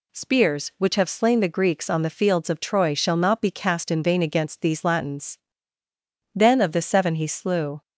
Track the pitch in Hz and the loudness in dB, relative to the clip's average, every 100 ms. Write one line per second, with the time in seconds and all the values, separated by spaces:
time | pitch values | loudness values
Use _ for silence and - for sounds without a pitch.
0 | _ - - 262 185 147 - _ 185 - | _ -18 -2 2 2 0 -8 _ -2 0
1 | 180 - 226 240 185 190 190 156 - 165 | -2 0 2 2 0 0 0 0 -2 -2
2 | 160 - 202 180 160 160 - 202 170 147 | -2 0 2 2 -2 -6 -2 0 0 0
3 | - 170 180 226 202 - 196 170 - 160 | 0 0 2 0 -2 -2 -4 -4 -2 -2
4 | 156 180 160 160 151 - 165 156 180 165 | 0 0 0 -2 -4 -4 -2 -2 -2 -2
5 | 139 143 - - _ _ _ _ _ _ | -4 -10 -12 -18 _ _ _ _ _ _
6 | _ _ _ 190 220 262 180 170 - 196 | _ _ _ 2 4 4 2 0 2 2
7 | 180 160 156 - 185 180 147 147 _ | 2 -2 -4 -4 -2 -2 -2 -8 _